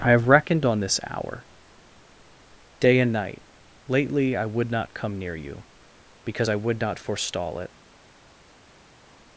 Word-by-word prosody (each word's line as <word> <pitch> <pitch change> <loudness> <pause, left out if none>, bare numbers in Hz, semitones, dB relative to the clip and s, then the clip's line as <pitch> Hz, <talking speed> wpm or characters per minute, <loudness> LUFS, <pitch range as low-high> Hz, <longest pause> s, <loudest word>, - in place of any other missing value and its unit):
I 125 - +3
have 120 0 +6
reckoned 150 +3 +6
on 115 -4 +2
this 95 -1 +2
hour - - -8 1.4
day 125 0 +7
and 125 -2 +3
night 105 -3 -4 0.5
lately. 135 0 +1
I 110 - -2
would 120 +2 -3
not 115 -1 -2
come 105 -4 -6
near 90 -3 -7
you, 70 -3 -12 0.7
because 115 - -2
I 105 - +1
would 115 +2 -2
not - - -3
forestall - - -4
it. - - -10
115 Hz, 140 wpm, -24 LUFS, 105-130 Hz, 1.4 s, day